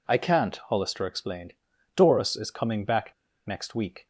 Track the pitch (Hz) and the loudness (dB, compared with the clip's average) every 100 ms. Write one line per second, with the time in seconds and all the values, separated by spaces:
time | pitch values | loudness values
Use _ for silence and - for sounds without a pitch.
0 | - 127 - 170 104 - - 107 95 - | 0 0 4 2 2 -4 -2 -2 -2 -4
1 | 92 - 98 90 87 _ _ _ _ - | -6 -6 -8 -10 -12 _ _ _ _ 4
2 | 175 131 120 - 107 - 117 107 101 113 | 6 6 0 -6 -8 -4 -2 -2 0 -2
3 | - _ _ _ - 98 - 117 98 - | -2 _ _ _ -10 -8 -6 -4 -6 -6